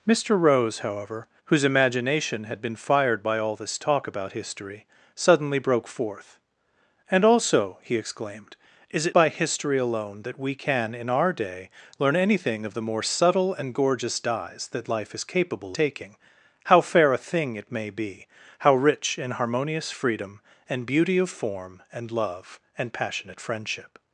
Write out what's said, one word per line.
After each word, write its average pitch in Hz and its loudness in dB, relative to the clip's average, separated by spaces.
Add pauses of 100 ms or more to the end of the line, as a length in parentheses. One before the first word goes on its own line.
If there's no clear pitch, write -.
Mister 220 2
Rose, 135 4
however, 107 -8 (180)
whose 156 4
imagination 131 2
had 110 -10
been 113 -6
fired 131 2
by 110 0
all 110 -2
this 104 -8
talk 143 0
about 98 -8
history, 104 -12 (280)
suddenly 147 4
broke 127 2
forth.' - -10 (720)
And 185 4
also,' 156 4
he 123 -2
exclaimed,' 107 -10 (360)
is 156 -4
it 170 -4
by 165 6
history 143 -2
alone 110 -2
that 123 -10
we 135 -4
can 120 -2
in 120 -8
our 156 2
day 92 -8 (300)
learn 143 2
anything 175 0
of 104 -8
the 117 -2
more 110 -2
subtle 185 2
and 135 -6
gorgeous 131 0
dyes 101 -6
that 123 -8
life 110 -4
is - -10
capable 101 -4
taking, 156 -4 (500)
how 180 8
fair 156 4
a 120 2
thing 143 -4
it - -12
may 110 -6
be, 101 -8 (320)
how 139 6
rich 135 0
in 127 -6
harmonious 131 -4
freedom, 104 -4 (300)
and 127 -4
beauty 165 2
of 185 2
form, 92 -8 (100)
and 117 -10
love, 101 -4 (180)
and 120 -6
passionate 95 -6
friendship? - -8 (160)